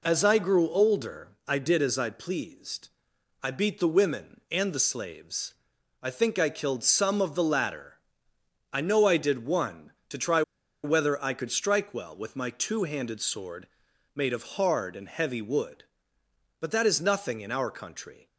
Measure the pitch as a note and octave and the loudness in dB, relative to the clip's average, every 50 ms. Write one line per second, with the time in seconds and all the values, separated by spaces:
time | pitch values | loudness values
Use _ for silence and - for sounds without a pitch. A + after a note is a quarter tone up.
0 | - E3 E3+ D3 F3+ G#3 A3 A3 F3+ F3 G3 F3+ E3 D#3+ D#3+ G3 G#3+ A3 G#3 D#3 | 2 2 2 4 6 6 6 4 4 4 4 4 4 4 4 4 4 4 4 0
1 | A#2+ G2+ D#2 D#2 E2 - - _ _ - C#3+ C#3 B2+ D3 F3 - C#3+ C3 - C3+ | -2 -8 -10 -12 -16 -18 -20 _ _ -2 -2 -2 2 2 2 4 4 2 0 0
2 | B2 A2+ G#2+ - - E3+ F#3+ E3 A2+ E2+ - - - - - - - - _ _ | -2 -4 -6 -8 -8 -4 -4 -4 -4 -8 -12 -16 -12 -10 -10 -10 -12 -18 _ _
3 | _ _ _ _ _ _ _ _ - C3 C3+ C3 G#3 G#3 - - F3+ E3 D#3+ F#3 | _ _ _ _ _ _ _ _ -6 -6 -2 0 0 0 2 2 0 4 6 6
4 | G3+ F3 C3+ G2+ E2 D#2 - _ _ _ - F3+ G3+ G3 D#3 C3+ - - - B2 | 4 4 0 -4 -8 -14 -20 _ _ _ -2 -2 -2 -2 0 0 0 0 0 -2
5 | G#2 F2+ D#2+ D2+ D#2+ D#2+ - - - - _ _ _ _ _ _ _ _ _ _ | -6 -6 -8 -12 -14 -8 -8 -8 -8 -8 _ _ _ _ _ _ _ _ _ _
6 | - C3 B2+ - A3+ A3+ A3+ G3 E3 D3 - - - C#3 C3+ A#2+ - - - - | -8 -8 0 0 0 2 2 2 0 0 0 -2 -2 -2 -2 0 2 2 2 4
7 | G3 F#3+ G#3 G3+ G3 E3 C#3 E3+ E3+ D#3 D3+ C3+ A#2+ G#2 E2+ D2 C#2 C#2+ - _ | 2 2 2 0 0 0 0 0 0 2 2 2 0 -2 -4 -8 -14 -18 -20 _
8 | _ _ _ _ _ _ _ _ _ _ _ _ _ _ - C#3 D3+ F3+ G#3+ G#3+ | _ _ _ _ _ _ _ _ _ _ _ _ _ _ -6 -4 0 2 4 6
9 | G#3 G3 F3+ D#3+ C#3 D3 C3+ B2 A2+ C3 F3 F3 C#3 G#2 E2+ E2 D2+ - _ _ | 6 6 4 4 4 0 0 0 -2 0 0 0 0 -2 -6 -12 -20 -20 _ _
10 | _ _ - C3 - F3 E3+ D#3+ D#3 _ _ _ _ _ _ _ - D3 D#3+ D#3+ | _ _ -8 -6 -2 2 2 2 2 _ _ _ _ _ _ _ -2 2 2 2
11 | D3 D3 C#3+ - C#3 C3+ C3 - B2 A#2 - - - G3+ G3+ G#3 G3+ - - A2+ | 2 2 0 0 -2 -4 -4 -4 -4 -4 -4 -2 0 2 0 0 0 -4 -10 -10
12 | F2+ D#2+ D#2 F2+ G#2+ A2 - C3 B2 B2 - - - - G#3+ A3+ F#3+ D3+ D3+ C#3+ | -10 -10 -10 -10 -10 -8 -6 -6 -6 -6 -4 -6 -4 -2 -2 -2 -2 -2 -2 -6
13 | B2+ A2+ A2+ G#2 - - - G#2+ F#2+ F2+ E2+ F2 - _ _ _ _ _ _ _ | -4 -6 -4 -2 -2 -2 -2 -4 -8 -10 -12 -12 -14 _ _ _ _ _ _ _
14 | _ _ _ C#3 C#3+ B2+ A#2+ A2+ - - - - G3 F#3 D#3 B2 G2 F#2 F2 G2 | _ _ _ -2 -2 -2 -2 -4 -6 -10 -2 0 2 2 2 2 -2 -4 -8 -10
15 | G2+ - - - E3 C#3 B2 A#2 G#2+ G#2 C3+ C#3+ G#2+ D2+ - _ - _ _ _ | -14 -12 -4 -4 -2 -2 -2 -4 -4 0 0 0 0 -2 -10 _ -20 _ _ _
16 | _ _ _ _ _ _ _ _ _ _ _ _ - D#3 G#3+ A3 A#3 G#3+ E3+ - | _ _ _ _ _ _ _ _ _ _ _ _ -6 -2 0 2 2 2 2 4
17 | D#3+ G3 G3+ G3 - C3+ A#2 A2 G2+ G2+ A#2+ C3+ C3 - - - G#2 A2 - - | 2 0 0 0 -2 -6 -6 -6 -6 -4 -2 -2 -2 -4 -4 -8 -14 -14 -14 -14
18 | - - - - - _ _ | -16 -16 -18 -20 -20 _ _